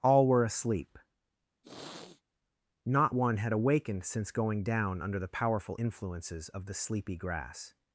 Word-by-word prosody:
All 135 +1 +8
were 125 -2 +7
asleep. 110 -3 -2 1.9
Not 135 +1 +4
one 125 -3 +2
had 110 +2 -1
awakened 110 -5 +2
since 105 +1 -4
going 110 -3 -1
down 100 -5 -1
under 100 +1 -3
the 95 0 -5
powerful 110 0 -1
influences 90 -8 -6
of 95 -1 -10
the 100 - -9
"sleepy 100 -1 -4
grass." 85 -6 -7
110 Hz, 135 wpm, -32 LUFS, 95-120 Hz, 1.9 s, All